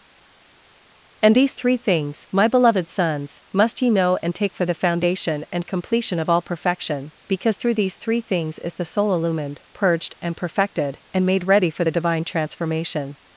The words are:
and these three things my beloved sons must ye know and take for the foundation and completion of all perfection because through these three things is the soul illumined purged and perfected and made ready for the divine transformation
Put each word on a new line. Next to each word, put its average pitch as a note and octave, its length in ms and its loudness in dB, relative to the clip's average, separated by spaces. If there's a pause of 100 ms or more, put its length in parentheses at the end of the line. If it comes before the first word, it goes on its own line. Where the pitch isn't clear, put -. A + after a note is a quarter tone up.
(1200)
and G#3+ 140 6
these C4+ 200 4
three B3 220 0
things D3+ 540 -2
my F#3+ 160 4
beloved A3+ 400 4
sons D3+ 520 -2 (120)
must G#3 280 0
ye B3 80 2
know F#3 320 2
and E3+ 140 -2
take G3+ 180 -2
for F#3 120 -2
the E3+ 100 0
foundation F3 800 0
and F3 140 -4
completion F#3+ 520 -2
of D#3+ 100 -2
all E3+ 120 2
perfection D#3 720 -4 (160)
because G3+ 260 0
through A#3+ 200 0
these F#3+ 200 0
three A#3 260 -2
things E3 380 -4
is - 160 -6
the F3 100 -4
soul G#3 300 0
illumined D#3+ 460 -2 (120)
purged E3+ 480 0
and E3+ 140 -4
perfected E3+ 640 -2 (140)
and F#3 120 0
made F#3 200 0
ready F#3+ 260 4
for E3+ 140 -2
the D#3+ 80 2
divine E3 340 0
transformation D#3+ 920 -4 (200)